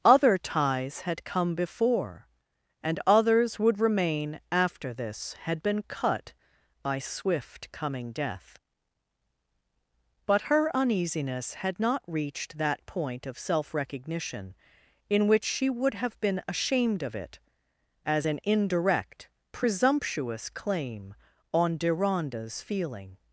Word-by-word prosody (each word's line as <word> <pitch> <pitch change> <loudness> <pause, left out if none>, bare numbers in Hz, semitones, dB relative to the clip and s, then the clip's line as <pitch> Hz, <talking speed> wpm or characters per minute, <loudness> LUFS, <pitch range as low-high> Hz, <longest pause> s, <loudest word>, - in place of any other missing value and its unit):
Other 250 -5 +9
ties 135 -2 -1
had 175 -2 -4
come 175 -2 0
before, 175 - 0 0.5
and 160 +1 -1
others 225 +3 +6
would 220 -1 +4
remain 165 -9 +1
after 175 -8 +1
this 110 -3 -6
had 165 -1 -2
been 205 +2 0
cut - - -2 0.5
by 135 0 -1
swift 155 +2 -4
coming 130 -6 -5
death. 115 - -6 1.7
But 205 0 +4
her 305 0 +3
uneasiness 165 - 0
had 190 0 -3
not 240 +5 +1
reached 155 -1 -4
that 150 -2 0
point 135 -8 -5
of 130 - -8
self 155 -3 -2
recognition 140 - -5 0.5
in 205 0 +4
which 215 0 +5
she 265 0 +1
would 265 +2 +1
have 245 -3 -4
been 195 -3 0
ashamed 215 - +1
of 130 - -5
it 100 -6 -9 0.7
as 155 0 +1
an 150 -2 0
indirect, 195 -3 +1 0.2
presumptuous 205 - +1
claim 120 - -5 0.4
on 165 0 +3
Deronda's 165 - -1
feeling. 125 - -6
170 Hz, 120 wpm, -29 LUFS, 140-210 Hz, 1.7 s, Other